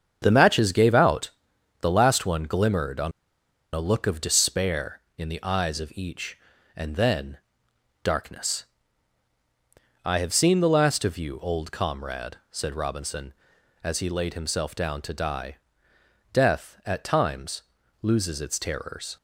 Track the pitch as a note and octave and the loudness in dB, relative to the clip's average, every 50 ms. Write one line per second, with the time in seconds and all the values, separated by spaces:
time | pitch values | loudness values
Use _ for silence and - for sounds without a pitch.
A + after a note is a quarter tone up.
0 | _ _ _ _ - G#2 G#2+ C3 D#3+ - - - A2+ F#2+ F2+ G#2+ A2 A#2 A2 B2 | _ _ _ _ 4 6 8 8 8 6 6 4 2 2 4 6 6 6 8 6
1 | E3+ G2 D2+ C2 - - _ _ _ _ _ _ _ _ _ _ - E2+ F2 G2+ | 6 6 4 0 -6 -12 _ _ _ _ _ _ _ _ _ _ 0 2 4 6
2 | A#2+ C3 - - - G2 E2+ D#2+ D#2+ D2+ - F2+ G2+ A2 G2+ E2+ D2 C2+ C2+ C2 | 4 4 4 2 0 0 -2 -2 -2 -2 0 2 2 2 2 0 -2 -4 -4 -4
3 | D2+ E2 - _ _ _ _ _ _ _ _ _ _ _ - E2 E2 F2+ A2 A2+ | -6 -6 -6 _ _ _ _ _ _ _ _ _ _ _ -6 -4 0 0 0 2
4 | - G#2 E2+ D#2+ - F2 - - - - - - F#2+ F#2+ E2+ D2 C#2 - - - | 0 -2 -2 -2 -4 0 2 2 2 2 0 0 0 0 0 -2 -4 -8 -12 -18
5 | _ _ _ - E2 D#2 E2 - - F#2+ F#2+ F#2+ F2+ E2 D#2 D#2+ D#2+ D2 - G2 | _ _ _ -8 -6 -6 -6 -6 -2 -2 0 0 0 0 -2 -4 -8 -8 -8 -8
6 | F#2+ F2 D#2 - - - - _ _ _ _ _ _ _ _ - D#2+ D#2 D2+ E2+ | -8 -8 -8 -10 -12 -12 -12 _ _ _ _ _ _ _ _ -8 -8 -6 0 0
7 | A2 B2 G#2 C#2+ C#2 C#2 C#2+ - _ _ _ _ _ _ _ _ _ _ _ _ | 2 2 2 0 -4 -10 -14 -18 _ _ _ _ _ _ _ _ _ _ _ _
8 | _ - E2 C#2+ - - - - - - - - - _ _ _ _ _ _ _ | _ -2 0 0 -4 -8 -16 -8 -6 -6 -6 -6 -8 _ _ _ _ _ _ _
9 | _ _ _ _ _ _ _ _ _ _ _ _ _ _ _ _ _ _ _ _ | _ _ _ _ _ _ _ _ _ _ _ _ _ _ _ _ _ _ _ _
10 | _ F2 F2+ F2 F2+ E2+ - - D#3+ E3+ F#3 F3+ E3+ E3 D#3+ D3+ D3+ D3 - - | _ -2 0 0 0 0 0 4 4 4 4 4 4 4 4 6 4 4 2 0
11 | - G2 E2 E2 E2 D2 C2+ C2 - F2+ E2+ D#2+ D#2 D#2 - - F#2+ D#2+ C#2+ C#2 | -2 -2 -2 -2 -6 -6 -6 -6 -4 -2 -2 -2 -4 -6 -4 -2 -2 -2 -2 -6
12 | C#2+ C2+ C2 C2 A#1+ B1 - - _ _ - - - D2+ C2+ D#2 D2 C#2+ C#2+ C#2+ | -8 -8 -8 -8 -10 -12 -14 -18 _ _ -10 -8 -6 -6 -4 -4 -4 -4 -6 -6
13 | C#2 - - D2+ C2+ C2+ - _ _ _ _ _ _ _ _ _ - E2+ E2 - | -10 -8 -10 -10 -12 -12 -18 _ _ _ _ _ _ _ _ _ -6 -4 -4 -2
14 | G2 F2 F2 F2 F2 E2+ - E2+ D#2+ D#2+ - F2+ D#2 D2 - - F2 D#2 D2 D2 | -4 -2 -2 -2 -4 -4 -4 -6 -6 -4 -4 -4 -4 -4 -4 -4 -4 -4 -4 -6
15 | - - D#2 - E2 D#2 C#2+ C2 C2 C2+ C#2+ _ _ _ _ _ _ _ _ _ | -8 -10 -6 -4 -4 -4 -4 -6 -8 -12 -16 _ _ _ _ _ _ _ _ _
16 | _ _ _ _ _ _ - B2+ C3+ A2 D#2+ - - - - _ _ G#2+ F#2+ - | _ _ _ _ _ _ 2 4 4 4 2 0 -4 -18 -20 _ _ -4 -4 -4
17 | _ - D#3 D#3 A#2+ D#2+ C#2 C2 C2+ - - - _ _ _ _ _ _ _ _ | _ 0 2 2 2 0 -2 -6 -10 -12 -12 -12 _ _ _ _ _ _ _ _
18 | - G#2+ A#2 A2+ F#2 E2+ D#2 C#2 D2+ - - - - F2 D2+ B1+ - - - - | 0 2 2 2 2 -2 -4 -6 -6 -6 -6 -6 -4 -6 -6 -6 -8 -12 -12 -12
19 | - - - _ | -12 -14 -14 _